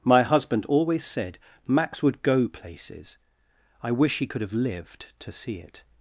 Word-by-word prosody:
"My 125 0 +8
husband 125 -5 +2
always 160 +3 +2
said 90 -4 -5 0.3
Max - - +1
would 140 -2 +1
go 130 -3 +4
places. 85 -5 -14 0.6
I 115 - -5
wish 140 +4 +3
he 135 - -2
could 130 -3 -6
have 105 0 -8
lived 115 -7 -4
to - - -12
see - - -7
it." - - -18
125 Hz, 170 wpm, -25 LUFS, 110-140 Hz, 0.6 s, My